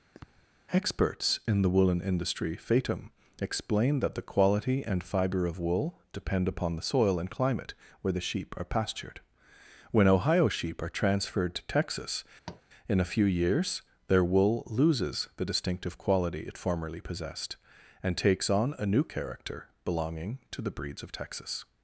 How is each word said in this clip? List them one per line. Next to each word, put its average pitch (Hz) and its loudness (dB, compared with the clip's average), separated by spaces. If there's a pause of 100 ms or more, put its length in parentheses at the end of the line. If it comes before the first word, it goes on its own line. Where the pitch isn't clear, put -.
(720)
Experts - 0
in 101 4
the 92 4
woolen 92 4
industry, 87 -2
fatum, 107 0 (300)
explain 117 0
that 90 -2
the - -4
quality 104 2
and 92 -2
fiber 92 0
of 85 -4
wool 92 -2 (140)
depend 92 -2
upon 85 -2
the 80 -6
soil 104 2
and 87 -4
climate 127 -4 (280)
where 95 0
the 87 -2
sheep - -6
are - -6
pastured. - -4 (720)
When 104 6
Ohio 117 6
sheep 80 -4
are - -6
transferred 98 0
to - -8
Texas, - -4 (640)
in 95 2
a 87 -2
few 107 4
years 92 2 (280)
their 92 6
wool 98 4
loses 113 0
the 95 -2
distinctive 87 -4
quality 87 0
it 87 -12
formerly 82 -4
possessed, - -10 (480)
and 90 0
takes 95 2
on 110 2
a 104 -4
new 107 2
character - -8 (160)
belonging 82 -4 (120)
to - -10
the 110 -4
breeds 71 -8
of 92 -14
Texas. - -10 (200)